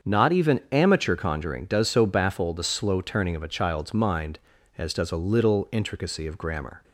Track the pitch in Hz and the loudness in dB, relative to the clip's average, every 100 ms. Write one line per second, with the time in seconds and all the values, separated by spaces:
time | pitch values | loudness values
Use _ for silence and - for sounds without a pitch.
0 | - 104 135 180 156 123 - 139 185 190 | 0 4 4 4 2 2 2 2 4 4
1 | - 87 95 78 80 64 - 107 110 123 | 2 -2 -2 -2 -4 -6 -2 0 2 4
2 | 110 98 92 - 85 85 85 - 104 92 | 4 2 0 -2 -4 -2 -4 -2 0 -2
3 | - 110 92 82 78 - 90 78 78 107 | -2 -2 0 -2 -6 -2 -2 -2 -2 0
4 | 110 82 78 78 _ _ _ - 82 - | 0 0 -4 -10 _ _ _ -8 -6 -4
5 | 85 85 90 117 113 104 95 113 104 - | -2 -2 0 4 4 2 0 -4 -4 -6
6 | 92 - 78 90 82 78 67 - _ | -8 -6 -8 -6 -6 -6 -8 -14 _